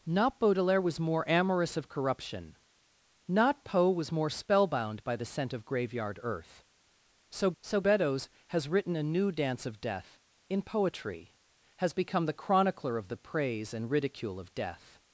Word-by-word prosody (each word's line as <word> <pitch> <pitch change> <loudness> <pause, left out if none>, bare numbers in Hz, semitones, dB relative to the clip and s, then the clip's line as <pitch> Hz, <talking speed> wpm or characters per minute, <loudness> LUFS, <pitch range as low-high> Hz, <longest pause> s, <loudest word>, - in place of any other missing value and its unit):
Not 210 +11 +2
Baudelaire 190 -3 +5
was 170 -3 -1
more 160 0 0
amorous 175 -1 +3
of 160 - -3
corruption; 120 - -4 0.7
not 235 +10 +4
Poe 180 -1 +4
was 170 -4 -2
more 155 -1 0
spellbound 145 - +2
by 120 - -2
the 120 - -6
scent 130 +2 -4
of 125 -4 -7
graveyard 120 -4 -3
earth. 110 -9 -7 0.7
So 195 -2 +1
so 205 -2 0
Beddoes 180 -10 +3 0.2
has 165 -5 -1
written 180 0 +1
a 155 - -2
new 180 +6 +1
Dance 140 -6 -2
of 110 -5 -8
Death, 110 -7 -7 0.3
in 195 +1 0
poetry; 195 -4 -3 0.4
has 180 -3 +1
become 185 -2 0
the 155 - 0
chronicler 190 - +2
of 110 -5 -6
the 120 - -6
praise 120 -9 -3
and 115 +1 -5
ridicule 140 -9 -1
of 90 0 -14
Death. - - -8
160 Hz, 160 wpm, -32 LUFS, 120-190 Hz, 0.7 s, Baudelaire